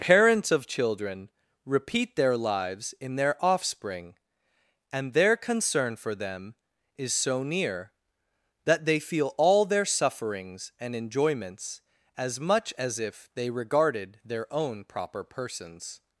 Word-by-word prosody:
Parents 210 +4 +8
of 155 -6 +3
children 100 -4 -3 0.3
repeat 215 - -1
their 130 -2 +4
lives 100 -2 -3
in 130 0 -8
their 140 +1 +2
offspring; 95 - -1 0.8
and 135 -1 -5
their 225 +4 +7
concern 220 - +1
for 110 0 -6
them 95 +1 -9 0.4
is 130 -5 -2
so 130 -1 +2
near, 145 - -2 0.7
that 160 0 +4
they 160 -1 +4
feel 150 -3 -2
all 190 +7 +7
their 205 0 +2
sufferings 105 - -1
and 120 0 -7
enjoyments 115 -4 -2 0.3
as 130 0 -3
much 205 +9 +1
as 125 -3 -2
if 110 -3 -7
they 120 -1 -3
regarded 120 -4 0
their 115 0 -6
own 140 -9 -3
proper - - -8
persons. 85 0 -10
130 Hz, 130 wpm, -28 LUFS, 105-155 Hz, 0.8 s, Parents